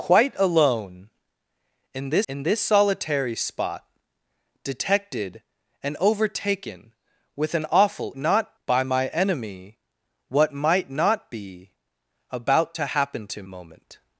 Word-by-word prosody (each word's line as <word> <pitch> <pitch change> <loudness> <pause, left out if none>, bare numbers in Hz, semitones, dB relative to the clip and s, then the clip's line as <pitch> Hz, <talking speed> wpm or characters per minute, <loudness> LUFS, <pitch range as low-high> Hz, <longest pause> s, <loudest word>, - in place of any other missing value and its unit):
Quite 230 +10 +5
alone, 120 - +1 0.8
in 135 +1 -6
this 200 +9 +2
in 140 0 -7
this 205 +8 +1
solitary 160 - +2
spot, - - -3 0.8
detected 135 - -2 0.4
and 145 +2 -4
overtaken 200 - -1 0.4
with 155 +3 -2
an 155 -2 0
awful 195 -4 +3
not 195 +11 0
by 125 +1 +3
my 130 0 0
enemy, 115 - -3 0.5
what 150 +3 +3
might 155 +3 +1
not 185 +11 0
be 95 -4 -11 0.6
about 135 +7 +1
to 150 -3 -2
happen 140 -6 -2
to 105 -2 -8
moment? 90 -4 -17
140 Hz, 115 wpm, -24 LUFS, 115-190 Hz, 0.8 s, Quite